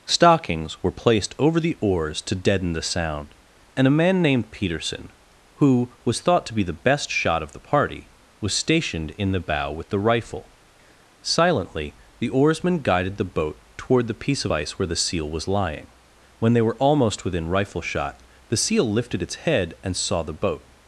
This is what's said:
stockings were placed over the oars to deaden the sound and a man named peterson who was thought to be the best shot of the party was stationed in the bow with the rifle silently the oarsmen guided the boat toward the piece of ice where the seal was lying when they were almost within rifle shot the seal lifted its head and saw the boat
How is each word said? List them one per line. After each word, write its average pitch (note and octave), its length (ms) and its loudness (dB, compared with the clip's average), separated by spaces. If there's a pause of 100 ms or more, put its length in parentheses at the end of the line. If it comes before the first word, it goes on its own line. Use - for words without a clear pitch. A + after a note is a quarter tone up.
stockings F2 760 2
were F#2 80 2
placed - 460 2
over D#3+ 220 2
the E3 200 -2
oars E2+ 440 0
to - 120 -4
deaden F#2 380 0
the D#2+ 80 -4
sound D#2 540 -6 (420)
and C3 100 4
a C#3+ 100 4
man F3+ 240 2
named C3+ 300 0
peterson - 640 -6 (420)
who B2 380 2 (100)
was - 180 0
thought F3 260 2
to A2+ 60 -12
be A2 100 0
the F2 100 -4
best C3 360 -2
shot E2 340 -2
of - 80 -12
the - 80 -18
party F2 500 -2 (300)
was G#2 140 -4
stationed D#2+ 580 -2
in G2 200 -2
the F#2+ 80 -2
bow D2 320 -4
with D#2+ 180 -10
the G2+ 100 -2
rifle A2+ 520 -2 (720)
silently F#2+ 720 0 (240)
the A#2+ 100 -2
oarsmen D#3+ 500 2
guided F#2+ 380 0
the G#2 80 0
boat D#2 360 -4 (160)
toward B2 300 2
the A2 60 -6
piece - 300 -4
of F#2+ 100 0
ice D2+ 280 -4
where F#2+ 80 0
the E2 80 -4
seal D#2 340 -2
was D#2+ 180 -6
lying F#2 420 -2 (500)
when A#2 140 4
they A#2+ 80 6
were A2 160 2
almost C#3 480 2
within E2+ 240 -2
rifle F#2+ 320 0
shot - 420 -6 (240)
the A2+ 100 -2
seal F3+ 340 0
lifted A2 300 -2
its F2 140 -6
head G2+ 480 -2
and F#2 120 -4
saw E2+ 280 -2
the D#2+ 100 -8
boat D#2+ 360 -4 (180)